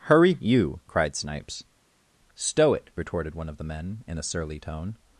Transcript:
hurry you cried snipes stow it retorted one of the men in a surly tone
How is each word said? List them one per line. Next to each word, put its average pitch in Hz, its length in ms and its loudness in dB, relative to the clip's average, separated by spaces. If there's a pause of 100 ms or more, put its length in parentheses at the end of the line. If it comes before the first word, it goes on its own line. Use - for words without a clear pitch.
hurry 165 340 8
you 104 480 2
cried 78 280 0
snipes - 480 -10 (720)
stow - 380 2
it - 240 -4
retorted 80 360 -6
one 80 160 -8
of 76 100 -12
the 80 120 -8
men 90 380 -10
in 85 100 -8
a 76 60 -8
surly 78 360 -6
tone 82 380 -10 (220)